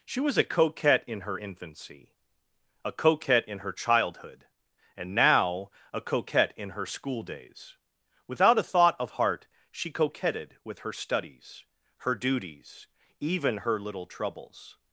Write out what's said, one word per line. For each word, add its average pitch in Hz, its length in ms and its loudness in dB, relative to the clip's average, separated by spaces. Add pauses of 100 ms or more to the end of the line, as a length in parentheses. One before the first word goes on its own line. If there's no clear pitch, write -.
She - 140 -4
was 277 180 2
a 175 60 4
coquette 156 640 4
in 107 140 -6
her 95 180 -6
infancy, 87 760 -12 (680)
a 107 80 -4
coquette 143 560 2
in 104 120 -8
her 98 120 -6
childhood, 90 760 -2 (500)
and 92 160 -8
now 101 560 2 (240)
a 113 80 -4
coquette 123 560 0
in 101 140 -8
her 98 160 -6
school 131 340 -6
days. 73 560 -14 (500)
Without 185 300 4
a 196 60 2
thought 170 360 4
of 123 120 -4
heart 101 360 0 (240)
she - 200 -8
coquetted 147 720 -2
with 107 160 -10
her 110 140 -8
studies, - 720 -8 (340)
her 127 160 -2
duties, 104 720 -6 (320)
even 143 400 -2
her 113 200 -2
little 98 280 -8
troubles. - 720 -10 (140)